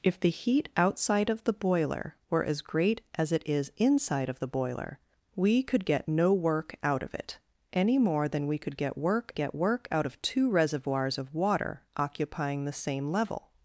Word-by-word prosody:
If 185 -1 +2
the 175 -1 +4
heat 245 - +1
outside 205 +4 +3
of 225 0 -1
the 230 - +2
boiler 180 -5 -1
were 165 -1 +2
as 150 -1 -2
great 185 +9 +1
as 160 -1 -1
it 160 -1 +1
is 145 -2 -1
inside 225 - +3
of 130 0 -6
the 130 - -4
boiler 130 -1 -4 0.4
we 215 +7 +4
could 255 -7 0
get 150 0 +1
no 165 +4 +4
work 165 -4 0
out 140 -2 +1
of - - -10
it - - -9 0.4
any 210 +8 +4
more 155 - +3
than 145 -1 -2
we 150 0 0
could 145 -2 -8
get 140 -1 -3
work 220 +9 0
get 150 -2 -3
work 230 +8 0
out 155 -2 +1
of 135 - -10
two 265 -1 +2
reservoirs 135 - +1
of 135 +2 -8
water 190 +2 0
occupying 145 0 -3
the 145 - -4
same 145 0 -3
level. 220 +2 -2
160 Hz, 195 wpm, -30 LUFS, 145-205 Hz, 0.4 s, the